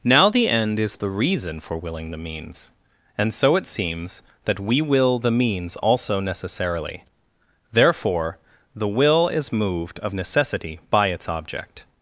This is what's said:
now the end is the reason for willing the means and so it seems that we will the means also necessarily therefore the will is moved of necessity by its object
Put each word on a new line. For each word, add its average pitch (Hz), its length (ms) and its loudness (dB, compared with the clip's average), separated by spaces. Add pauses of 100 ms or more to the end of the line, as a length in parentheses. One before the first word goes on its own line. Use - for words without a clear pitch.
now 139 260 6
the 233 180 2
end 110 320 2
is 107 160 0
the 101 140 -2
reason 98 500 -2
for 82 180 -6
willing 80 340 -6
the 80 80 -8
means 80 540 -10 (460)
and 107 160 0
so 147 220 4
it 180 100 -2
seems 85 560 -6 (240)
that 98 120 0
we 110 220 0
will 131 380 2
the 120 120 0
means 110 460 0
also 110 440 0
necessarily 87 840 -4 (680)
therefore 104 680 2 (360)
the 107 140 -2
will 147 400 4
is 151 240 -2
moved 92 480 -2
of 101 140 -4
necessity 95 640 -2 (120)
by 104 180 4
its 87 200 -6
object - 560 -8 (180)